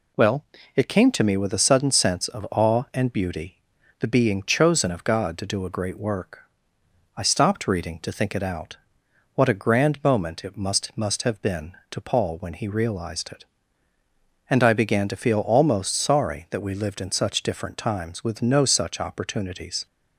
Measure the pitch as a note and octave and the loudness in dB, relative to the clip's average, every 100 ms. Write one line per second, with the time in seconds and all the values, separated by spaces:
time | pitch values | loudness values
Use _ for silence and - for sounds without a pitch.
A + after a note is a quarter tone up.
0 | _ - G#2+ C3+ _ - - - - - | _ 2 4 4 _ -20 -4 -2 2 6
1 | C4 - G#2+ G2 G2 G#2 - C3 C#3+ - | 4 4 0 2 -2 0 4 4 4 2
2 | G2 F2+ - A2 G2+ - A2 A2+ B2+ C3 | 2 0 -6 -8 -4 2 4 2 -2 -2
3 | B2+ A2+ F2+ - F#2 _ _ _ _ _ | -2 0 -4 -4 -10 _ _ _ _ _
4 | A#2 B2+ A2+ G2 - - D#3+ E3+ F2+ F2 | 0 2 2 0 -2 4 4 4 0 -2
5 | - A2+ F#2 E2 F#2+ G2+ F#2 F2+ F#2 F2 | 0 0 0 -6 -6 -4 -4 -4 -6 -4
6 | G#2+ G2 - - _ _ _ _ _ _ | -4 -6 -8 -20 _ _ _ _ _ _
7 | _ - G2+ - D#3 G3+ - F#2 E2+ E2 | _ -6 -2 4 4 4 0 0 -2 -8
8 | - - G#2 G2 F#2+ E2+ D#2+ - _ _ | -10 -4 -2 -2 -4 -6 -10 -18 _ _
9 | _ _ _ - C3 G2+ - A#2 D3 C#3+ | _ _ _ 2 2 2 2 4 2 2
10 | C#3+ B2 E2 E2 G2 G2+ G2 F#2+ - - | 2 2 0 -8 -12 -6 -2 -2 -4 -4
11 | G#2+ - B2 A2 G#2+ F2 D#2+ - _ - | -4 -2 -4 -2 -4 -4 -10 -18 _ -12
12 | - B2+ F#2 E2 F2+ F2 G#2+ G#2+ A#2 F#2+ | 0 0 0 -4 -10 -6 -4 -2 -2 -4
13 | E2+ E2+ - - - _ _ _ _ _ | -8 -10 -10 -14 -20 _ _ _ _ _
14 | _ _ _ _ _ C3 A#2+ A2 A2 G#2 | _ _ _ _ _ 4 6 4 2 0
15 | G2 F#2+ B2 G#2+ G#2+ A#2+ D#3 G#2 F#2 - | 0 -2 0 2 4 4 4 2 -2 -4
16 | - C#3+ G2 D2 E2+ G#2 G2+ G2 G#2 - | 2 2 0 -6 -8 -6 -4 -4 -4 -6
17 | F#2+ - G#2 - - F2+ F2+ - A#2 G2+ | -6 -2 -2 -2 -4 -4 -8 -4 -2 -2
18 | E2 E2+ A#2 G#2+ A#2+ C#3+ C3 - E2+ - | -6 -6 -6 -2 2 2 4 0 -2 -6
19 | F2 - - A#2 F#2+ F2 E2+ - - _ | -8 -6 -8 -6 -6 -8 -10 -10 -10 _
20 | _ | _